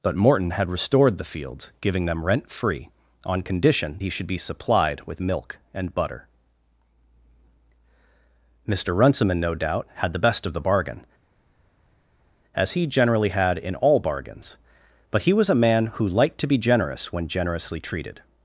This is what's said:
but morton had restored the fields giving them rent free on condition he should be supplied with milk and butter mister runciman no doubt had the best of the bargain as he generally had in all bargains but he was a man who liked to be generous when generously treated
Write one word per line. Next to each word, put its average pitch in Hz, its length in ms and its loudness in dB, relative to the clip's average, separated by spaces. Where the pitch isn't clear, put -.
but 87 120 -2
morton 98 360 4
had 90 180 -2
restored 110 480 2
the 90 60 -10
fields 69 560 -12
giving 92 260 0
them 82 200 -2
rent 107 240 0
free 80 400 -4
on 92 200 -2
condition 92 580 0
he 98 80 -4
should 90 180 -6
be 92 100 -4
supplied 82 680 0
with 85 160 -10
milk 90 400 -4
and 92 220 -6
butter 73 320 -4
mister 98 260 0
runciman 101 480 4
no 85 140 0
doubt 80 400 -4
had 90 180 -2
the 87 60 -6
best 113 260 0
of 85 80 -4
the 80 80 -4
bargain 85 460 -2
as - 180 0
he 175 140 0
generally 117 440 2
had 92 260 2
in 90 200 -6
all 139 220 4
bargains 69 600 -6
but 107 120 0
he 180 100 4
was 208 160 4
a 139 140 4
man 113 320 4
who 110 120 -2
liked 110 340 2
to 151 60 0
be 143 120 2
generous 101 560 0
when 85 140 -2
generously 85 520 -4
treated 65 400 -8